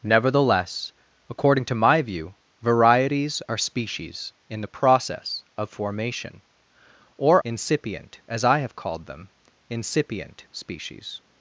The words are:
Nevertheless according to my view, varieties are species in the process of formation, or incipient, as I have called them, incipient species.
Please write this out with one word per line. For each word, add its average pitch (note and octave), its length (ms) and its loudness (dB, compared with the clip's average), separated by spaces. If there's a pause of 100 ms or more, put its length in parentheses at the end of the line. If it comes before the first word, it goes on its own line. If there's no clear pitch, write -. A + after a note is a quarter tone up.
Nevertheless A2+ 880 2 (400)
according C#3 320 2
to B2+ 100 -4
my A#2+ 280 4
view, F#2 320 -8 (280)
varieties B2 880 4
are A#2+ 100 -4
species - 760 -8 (160)
in G#2+ 100 -8
the G#2+ 80 -8
process - 760 0 (140)
of G#2+ 120 -4
formation, G#2 720 -6 (760)
or D#3 280 4
incipient, - 840 -6
as A2+ 160 -4
I C3 140 4
have C3+ 160 -6
called E2 320 -8
them, D#2 220 -16 (420)
incipient A2+ 840 -6
species. - 680 -14 (180)